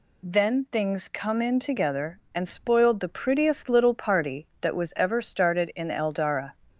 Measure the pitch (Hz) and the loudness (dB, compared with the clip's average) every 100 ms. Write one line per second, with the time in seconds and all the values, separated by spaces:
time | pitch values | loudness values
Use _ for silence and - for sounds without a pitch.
0 | _ _ 180 196 208 254 269 226 196 196 | _ _ 0 2 2 0 0 -2 0 0
1 | - - 214 226 240 254 269 254 156 139 | 0 -2 -2 0 0 0 0 0 0 0
2 | 151 180 _ 175 180 - - 233 233 208 | -6 -10 _ -4 -2 -2 2 4 4 2
3 | 180 - - 269 311 285 - 240 240 233 | -4 -4 0 2 2 0 2 4 4 0
4 | - 185 147 135 - _ 165 - 170 - | 0 0 0 -8 -12 _ -4 -2 -4 -2
5 | 185 233 - - 175 175 170 - 165 - | -2 0 -4 0 0 2 -4 -4 -6 -2
6 | 156 151 151 143 139 - - | -2 -2 -2 -2 -6 -16 -20